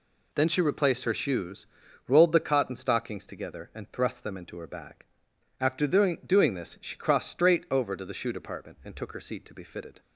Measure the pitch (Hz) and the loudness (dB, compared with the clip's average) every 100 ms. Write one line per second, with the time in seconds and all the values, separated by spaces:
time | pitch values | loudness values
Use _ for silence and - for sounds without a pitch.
0 | _ _ _ - 160 - 160 - 139 123 | _ _ _ 0 2 2 0 2 2 2
1 | 120 - - 123 87 - - _ - - | -2 -2 0 0 -2 -10 -18 _ -20 -20
2 | - 139 165 156 - 147 131 120 - 117 | 4 6 8 6 4 0 0 -4 0 0
3 | - 104 - 95 92 82 85 110 104 - | 0 -10 -10 -10 -8 -8 -10 -12 -10 -2
4 | 123 - 107 95 87 87 80 87 73 - | -2 -2 -8 -8 -10 -12 -10 -10 -12 -20
5 | - _ _ _ _ _ 131 - 147 185 | -20 _ _ _ _ _ -4 0 2 4
6 | 196 165 117 196 147 92 85 - - - | 2 0 2 4 4 0 -8 -12 -14 -6
7 | - 139 - - 180 175 - 135 104 92 | 0 0 0 2 2 2 0 0 0 -4
8 | 92 98 123 95 - 85 85 - 101 - | -6 -6 -4 -6 -8 -10 -10 -16 -14 -10
9 | - 95 - 104 - 82 87 107 69 69 | -8 -10 -10 -10 -10 -18 -12 -12 -12 -20
10 | _ | _